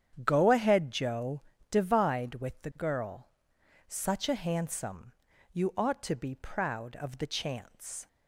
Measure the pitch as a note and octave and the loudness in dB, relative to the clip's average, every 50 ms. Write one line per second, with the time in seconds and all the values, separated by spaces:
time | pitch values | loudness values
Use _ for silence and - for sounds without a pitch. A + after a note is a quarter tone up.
0 | _ _ - D3 B2 - D3 C#3+ F3 G#3+ B3 A#3+ G#3+ G#3+ G#3 F#3+ D#3+ B2+ A#2 - | _ _ -18 -4 0 4 4 6 8 8 6 6 6 6 6 6 4 0 -4 -2
1 | C3+ B2 A#2 A#2 A#2+ B2+ C#3+ C#3+ - - _ _ - _ - G#3+ F#3+ F3+ A#3 A3+ | -2 -2 -2 -2 -2 -4 -4 -6 -10 -18 _ _ -10 _ 2 2 4 4 4 4
2 | G3+ D#3+ B2+ B2+ B2 B2 B2+ A#2+ C3 C3 - - - D3+ - - E3+ D#3+ C#3+ B2+ | 4 4 2 0 -2 -6 -6 -6 -6 -6 -6 -6 -10 -12 -8 -4 -2 -2 -2 -2
3 | A2+ G2+ F#2+ - - _ _ _ _ _ _ _ _ _ _ _ _ _ - - | -4 -6 -8 -14 -18 _ _ _ _ _ _ _ _ _ _ _ _ _ -10 -4
4 | - - G3 - - - C#4 G#3 F3 F3 E3+ E3+ E3+ D#3 - - - G#2+ F#2+ E2+ | -2 -2 0 0 0 -2 -2 -2 0 -2 0 0 -2 -4 -6 -6 -6 -8 -10 -12
5 | - A#2+ _ _ _ _ _ _ _ _ _ F3 F#3 F#3+ - - - C4 - - | -16 -20 _ _ _ _ _ _ _ _ _ -2 -2 0 0 0 0 0 0 -2
6 | - - D#3+ B2 - C3 C3 _ - - - - F#3+ D#3 A#2 A2+ A2+ A#2+ A2+ - | -2 -4 -4 -2 -2 -8 -8 _ -10 -8 -4 -2 -2 -2 -2 -6 -8 -12 -10 -10
7 | D3 C3+ B2+ C3 D3+ - - - - D3+ C3 A2+ F#2+ - - _ - - - - | -10 -10 -6 -8 -8 -6 -6 -6 -4 -4 -6 -6 -10 -16 -20 _ -14 -12 -12 -12
8 | - _ _ _ _ | -14 _ _ _ _